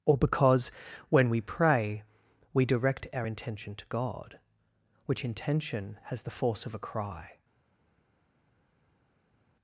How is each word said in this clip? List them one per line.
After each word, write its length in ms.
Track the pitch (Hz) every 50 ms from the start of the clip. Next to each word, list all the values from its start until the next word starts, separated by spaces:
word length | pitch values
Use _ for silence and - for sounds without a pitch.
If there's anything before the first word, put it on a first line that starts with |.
| _
Or 120 | - 147
because, 540 | 127 - 139 - - 143 131 131 127 120 - - - - - - - - _
when 200 | 165 139 127 120
we 120 | 117 117
pray, 600 | 107 - - - 165 160 143 120 107 104 107 107 - _ _ _ _ _ _ _ _ _ -
we 120 | 135 131
direct 420 | 120 135 117 120 135 135 - - - -
our 140 | 131 113
intention 500 | 113 110 - - 120 110 104 - 104 101
to 100 | - -
God, 520 | _ - 117 127 120 - - - - - - _ _ _ _ _ _ _ _ _ _ _ _ _
which 200 | - 135 - -
intention 760 | 120 110 - - - 147 156 - - - 107 98 104 104 - -
has 200 | - 131 113 -
the 80 | -
force 340 | - - 135 120 110 - -
of 80 | 113 110
a 60 | 107
cry. 600 | - - - 113 104 101 90 82 80 - - _ _ _ _ _ _ _ _ _ _ _ _ _ _ _ _ _ _ _ _ _ _ _ _ _ _ _ _ _ _ _ _ _ _ _ _ _ _ _ _ _ _ _ _ _